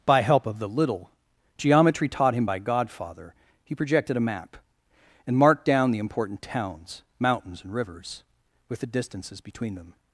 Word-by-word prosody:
By 135 -2 +7
help 140 -2 +4
of 110 -1 -7
the 105 - -5
little 155 +10 -2 0.5
geometry 150 +1 +5
taught 130 0 +2
him 120 -1 0
by 95 -2 -3
godfather, 120 +2 -5 0.3
he 150 - -8
projected 150 -3 0
a 120 - 0
map, 110 -7 -5 0.7
and 125 +1 0
marked 145 +2 +6
down 130 -4 +4
the 110 - -1
important 105 -1 -5
towns, 95 -7 -8 0.2
mountains, 115 -8 -1
and 95 +3 -13
rivers, 90 -9 -8 0.4
with - - -8
the - - -6
distances 100 -6 -7
between 105 0 -9
them. 85 -1 -18
120 Hz, 165 wpm, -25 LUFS, 100-135 Hz, 0.7 s, By